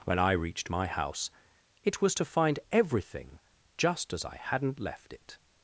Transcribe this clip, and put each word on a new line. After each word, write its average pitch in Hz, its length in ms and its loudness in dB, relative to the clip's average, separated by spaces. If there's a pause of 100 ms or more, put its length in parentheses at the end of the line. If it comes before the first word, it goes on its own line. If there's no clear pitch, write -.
When 90 140 2
I 92 120 6
reached 85 380 -2
my 90 180 0
house - 420 -4 (540)
it - 180 -2
was 196 140 2
to 165 120 0
find 156 340 2 (120)
everything 101 680 0 (380)
just 165 340 0
as - 140 -4
I - 160 -10
hadn't 135 380 -2
left - 340 -8
it. - 240 -18 (260)